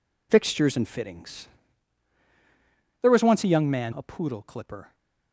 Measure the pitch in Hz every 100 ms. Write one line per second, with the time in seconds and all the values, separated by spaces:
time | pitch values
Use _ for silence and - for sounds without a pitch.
0 | _ _ _ 220 - - 147 127 107 -
1 | 98 85 82 - - _ _ _ _ _
2 | _ _ _ _ _ _ _ _ _ _
3 | 247 240 226 220 202 160 147 131 117 117
4 | - - 156 110 - 117 - 101 - _
5 | _ _ _